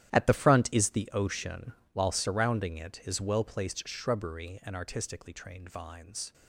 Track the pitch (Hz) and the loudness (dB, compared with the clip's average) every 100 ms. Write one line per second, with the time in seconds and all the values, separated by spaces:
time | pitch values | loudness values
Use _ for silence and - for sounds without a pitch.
0 | _ 117 - - 151 131 117 117 101 113 | _ 4 4 6 8 8 6 2 2 0
1 | - 104 101 - - 87 104 - _ 95 | -2 -2 0 -2 -6 -8 -12 -16 _ -2
2 | 95 - - 98 113 113 92 80 80 - | 0 0 0 2 2 2 -2 -6 -10 -10
3 | - 98 98 107 110 - 95 - - - | -6 -4 0 0 0 -2 -4 -6 -10 -6
4 | - 113 87 80 85 98 - 92 90 120 | -2 -2 -2 -8 -10 -10 -8 -8 -6 -6
5 | - - - - - 90 87 87 82 85 | -6 -10 -14 -14 -14 -14 -12 -12 -12 -14
6 | 82 107 - _ | -14 -12 -12 _